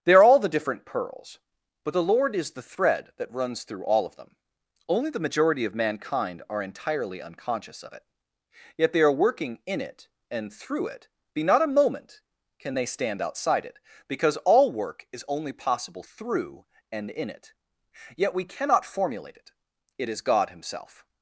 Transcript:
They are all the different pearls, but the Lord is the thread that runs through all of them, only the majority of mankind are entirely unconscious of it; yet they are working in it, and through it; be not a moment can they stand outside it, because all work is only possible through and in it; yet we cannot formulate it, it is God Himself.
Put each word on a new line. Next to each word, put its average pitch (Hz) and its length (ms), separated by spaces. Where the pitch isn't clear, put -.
They 175 120
are 190 80
all 254 160
the 208 100
different 143 360
pearls, - 540
but 151 100
the 180 80
Lord 220 340
is 160 160
the 127 120
thread 127 540
that - 140
runs 123 320
through 98 220
all 104 220
of - 80
them, - 200
only 254 220
the 262 80
majority 151 440
of 101 120
mankind 107 760
are 104 140
entirely 101 580
unconscious 90 640
of - 100
it; - 100
yet 160 160
they 165 80
are 151 100
working 147 560
in 190 120
it, - 300
and 107 200
through 254 360
it; - 200
be 156 80
not 202 180
a 320 60
moment 254 540
can 135 200
they 127 100
stand 110 360
outside 92 440
it, - 140
because 147 300
all 233 340
work 104 400
is 123 160
only 147 240
possible 117 520
through 131 640
and 107 180
in 131 200
it; - 240
yet 185 200
we 185 80
cannot 262 420
formulate 131 500
it, - 160
it 123 100
is 110 140
God 104 280
Himself. - 580